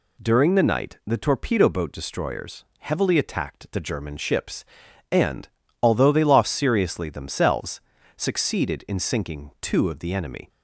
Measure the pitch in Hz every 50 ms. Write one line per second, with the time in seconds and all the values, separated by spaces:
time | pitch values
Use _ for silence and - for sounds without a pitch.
0 | _ _ _ _ 101 113 113 123 143 170 190 196 170 113 78 60 52 - - _
1 | _ - 113 107 - 147 139 - - - 233 226 175 110 78 90 87 73 - 85
2 | - - - 92 80 69 58 50 50 - - - _ _ _ _ - - 151 165
3 | 196 185 180 156 123 - - - 73 71 _ _ - - - 98 78 - 82 71
4 | 71 73 73 71 - - 131 87 - - - - - _ - - - - - -
5 | _ _ 175 185 120 76 65 55 - - _ _ _ _ _ _ - 117 113 107
6 | 131 143 139 156 156 147 139 123 110 - - - 143 131 117 104 92 90 - -
7 | 85 78 71 - 69 67 - - 175 127 69 58 - - - - _ _ _ _
8 | _ _ _ _ - - 117 - - - - 202 135 92 80 69 - - 101 92
9 | - - - 113 95 - 80 71 73 73 _ _ - - - 175 107 87 76 76
10 | - 85 92 98 85 69 60 50 - _ _ _